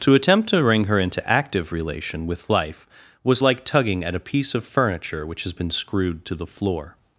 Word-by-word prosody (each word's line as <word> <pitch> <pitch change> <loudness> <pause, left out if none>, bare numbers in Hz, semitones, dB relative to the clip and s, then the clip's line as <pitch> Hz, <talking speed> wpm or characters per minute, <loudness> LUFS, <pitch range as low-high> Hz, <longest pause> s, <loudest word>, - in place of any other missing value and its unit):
To 135 - +7
attempt 190 +11 +5
to 195 -6 +4
bring 110 -5 +4
her 105 0 +2
into 90 -1 -1
active - - +1
relation 80 -1 -6
with 85 +1 -7
life 80 -7 -1 0.4
was 130 +1 +3
like 130 -1 +3
tugging 110 - +2
at 85 +1 -4
a 90 - -7
piece 140 -1 -1
of 120 -2 -2
furniture 100 - -1
which 85 - -7
has 95 - -4
been 85 -1 -6
screwed 90 -2 -2
to - - -7
the - - -8
floor. 90 -7 -5
100 Hz, 210 wpm, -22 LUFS, 85-130 Hz, 0.4 s, To